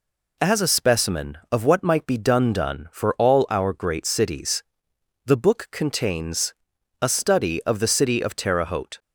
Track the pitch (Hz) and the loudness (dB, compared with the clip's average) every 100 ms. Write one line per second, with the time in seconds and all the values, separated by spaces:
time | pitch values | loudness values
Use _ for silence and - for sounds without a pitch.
0 | _ _ _ _ 160 220 185 - 123 117 | _ _ _ _ 0 0 0 2 2 2
1 | - 82 71 76 _ 120 120 185 180 160 | 0 -4 -6 -12 _ 0 4 4 2 0
2 | - 123 104 123 123 95 69 71 - - | 0 -2 2 2 2 0 -4 -6 -12 -4
3 | 107 - 120 135 - 104 95 92 90 78 | -2 2 4 4 2 0 -2 -2 -4 -4
4 | - - 101 73 - - _ _ _ _ | -4 -2 -2 -2 -6 -6 _ _ _ _
5 | _ _ - 135 175 233 - - 151 - | _ _ -2 2 2 0 -6 -6 -4 -2
6 | 110 82 80 82 - _ _ _ _ _ | -4 -4 -4 -4 -6 _ _ _ _ _
7 | 131 - - 190 90 82 - 107 110 - | -2 0 0 2 0 -2 -2 -2 0 0
8 | 135 117 - - 101 87 85 85 - - | 0 0 -4 -4 -2 0 -2 -4 -8 -18
9 | _ | _